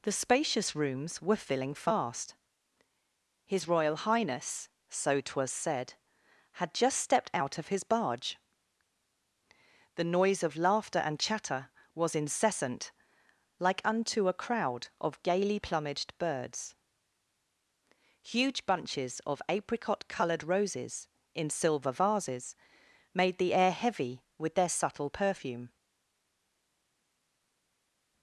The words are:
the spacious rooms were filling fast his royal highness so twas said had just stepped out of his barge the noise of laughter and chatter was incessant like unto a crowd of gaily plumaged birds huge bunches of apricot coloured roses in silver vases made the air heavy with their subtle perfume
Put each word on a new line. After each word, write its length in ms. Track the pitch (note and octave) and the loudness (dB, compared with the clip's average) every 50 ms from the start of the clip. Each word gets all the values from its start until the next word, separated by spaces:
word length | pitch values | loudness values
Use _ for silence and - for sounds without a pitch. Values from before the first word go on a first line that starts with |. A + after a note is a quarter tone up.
| - | -2
the 80 | G#3+ | -2
spacious 640 | G3 - - - B3 C#4 D#4 - - A3+ F#3+ - - | -2 -2 4 4 4 4 4 2 0 0 0 -2 0
rooms 460 | D3+ D3+ C#3 C3 C3 D3 E3 - - | 0 0 0 0 -4 -6 -8 -8 -4
were 140 | D#3 F3 G#3+ | 2 2 2
filling 400 | G3+ - - C#3 C3 C3 C3+ C#3+ | 2 2 -2 -2 0 0 -4 -6
fast 580 | - - - A3 G3 C#3 A#2 A#2+ - - - - _ _ _ _ _ _ _ _ _ _ _ _ _ _ _ _ _ _ _ _ _ _ | -2 0 2 2 2 0 -2 -4 -8 -10 -12 -14 _ _ _ _ _ _ _ _ _ _ _ _ _ _ _ _ _ _ _ _ _ _
his 220 | _ G3 F#3+ - | _ -2 -2 2
royal 300 | E3 F3 E3 D#3 D3+ D3+ | 2 2 4 4 2 0
highness 720 | - - G#3+ A3 A#3 A3+ D3 B2 B2 - - - - - - _ _ _ _ | 0 2 2 2 2 2 0 -2 -4 -6 -8 -8 -8 -10 -14 _ _ _ _
so 320 | - - - D3+ C#3 C#3 | -8 -2 2 2 2 2
twas 300 | C#3 - - D3 C3 B2+ | 0 -2 -2 -2 -2 -2
said 420 | - - - F3 D3+ B2 B2+ - - _ _ _ _ _ _ _ _ _ _ _ _ | -4 -4 -4 -2 -2 -2 -4 -8 -12 _ _ _ _ _ _ _ _ _ _ _ _
had 200 | - F3+ E3 - | -4 -4 -4 2
just 240 | - A#3 C4 - | 2 2 2 2
stepped 320 | - - - C4+ B3+ - - - | 0 2 2 2 2 2 0 -2
out 240 | C#3 C#3 C#3+ - - | -2 -2 -2 -4 -8
of 80 | D#3 | -4
his 160 | - G3 F#3+ - | -4 -4 -4 0
barge 560 | _ A3 A#3 G#3+ C3+ A#2+ B2 - - - - _ _ _ _ _ _ _ _ _ _ _ _ _ _ _ _ _ _ _ _ _ _ - _ _ _ _ _ _ _ _ | _ 0 2 2 0 -2 -2 -4 -8 -8 -8 _ _ _ _ _ _ _ _ _ _ _ _ _ _ _ _ _ _ _ _ _ _ -20 _ _ _ _ _ _ _ _
the 140 | - E3 E3+ | -4 -2 2
noise 300 | E3+ F3+ F#3+ G3 G3 F#3 | 4 4 4 4 4 2
of 160 | F3 D#3+ C#3 | 0 -2 0
laughter 400 | D#3 E3+ F3+ G#3 A3 G#3 - - | 2 4 4 4 4 0 0 -2
and 220 | F3 - D#3 D#3 - | 0 0 0 -2 -2
chatter 500 | - - G#3+ G#3+ - - C#3+ C3 C#3 - _ _ _ _ _ | -2 -2 -2 -4 -2 -4 -4 -4 -6 -10 _ _ _ _ _
was 220 | D#3 E3+ D#3+ - | 0 0 0 2
incessant 760 | D#3 D3+ D3 - - - G#3+ - - - B2+ B2 - - - _ _ _ _ _ _ _ _ _ _ _ _ _ _ | 0 -2 0 0 2 2 2 2 2 -2 -2 -2 -6 -10 -14 _ _ _ _ _ _ _ _ _ _ _ _ _ _
like 240 | F3 F#3 F#3+ - - | 2 2 2 2 0
unto 420 | G#3+ A3 A3+ A3+ - - A3+ G3 | 0 0 2 0 0 0 2 2
a 120 | F#3 F3 - | 2 2 0
crowd 480 | - - A#3+ A3+ F3 C3 B2 A#2+ - - _ _ | -4 -2 0 0 0 0 -2 -4 -10 -14 _ _
of 220 | - D#3+ C3 - | -4 -4 -4 -2
gaily 380 | - F#3 F3 F#3+ G3+ G3+ G#3 | 0 2 2 4 4 2 0
plumaged 600 | G3+ - - F3+ D#3+ D3+ D3 C#3+ - - - - | -2 -2 0 -2 0 0 -2 -4 -6 -8 -8 -6
birds 600 | _ F3+ E3 C#3+ C3 B2 A#2+ - - - - - _ _ _ _ _ _ _ _ _ _ _ _ _ _ _ _ _ _ _ _ _ _ _ _ _ _ _ _ _ | _ -2 -2 -2 -2 -4 -8 -10 -10 -12 -12 -16 _ _ _ _ _ _ _ _ _ _ _ _ _ _ _ _ _ _ _ _ _ _ _ _ _ _ _ _ _
huge 420 | _ - - A#3 C4 C#4 B3+ - _ | _ -2 0 2 2 2 0 -2 _
bunches 560 | - F#3+ E3+ D3+ - - C#3+ C3 B2+ - - - | 0 0 0 0 -6 -4 -4 -4 -4 -6 -6 -4
of 160 | - C#3+ - - - | -4 -4 -2 -2 -2
apricot 580 | E3+ G#3 - - A#3 - - - G3+ - - | -2 -2 0 -2 -4 -4 0 -2 -2 -2 -4
coloured 380 | _ - - F3+ E3+ E3 D#3+ D#3 | _ -2 0 0 0 0 -2 0
roses 640 | D#3 F3+ G3 G#3 F#3+ - B2+ A#2+ A2+ - - - _ _ _ _ _ _ | 0 0 0 0 -2 -4 -8 -8 -8 -10 -12 -14 _ _ _ _ _ _
in 140 | - D#3+ D3+ | -6 -4 -4
silver 420 | - - - E3 D#3 C#3+ C#3 C#3 | -2 2 2 2 2 2 0 -2
vases 640 | B2+ - F#3 G3+ G#3+ G3+ - - B2+ B2 - - - _ _ _ - _ _ _ _ _ _ _ | 0 2 2 2 2 0 -2 -4 -6 -6 -8 -14 -16 _ _ _ -20 _ _ _ _ _ _ _
made 240 | _ F3 F#3 F#3 F3+ | _ 2 2 2 2
the 160 | - F#3 F3+ | 0 0 2
air 200 | - F#3 F#3 F#3 | 4 6 6 4
heavy 500 | E3+ - A3 A#3+ G#3+ - C#3 A#2+ B2 B2+ _ _ _ | 4 2 -2 -2 0 0 -4 -4 -6 -10 _ _ _
with 180 | - D#3 D#3+ - | -4 -4 0 2
their 140 | F#3+ F3+ E3 | 2 2 2
subtle 420 | - - - C#3+ - - D3 C#3+ | 2 0 -2 -2 -2 -4 -6 -6
perfume 600 | - - G3+ G3 F#3 - - C3+ A#2+ A#2+ B2 A#2+ _ _ _ _ _ _ _ _ _ _ _ _ _ _ _ _ _ _ _ _ _ _ _ _ _ _ _ _ _ _ _ _ _ _ _ _ _ _ _ _ _ _ _ _ _ _ _ _ _ _ | -2 0 0 0 0 0 -6 -8 -8 -8 -10 -14 _ _ _ _ _ _ _ _ _ _ _ _ _ _ _ _ _ _ _ _ _ _ _ _ _ _ _ _ _ _ _ _ _ _ _ _ _ _ _ _ _ _ _ _ _ _ _ _ _ _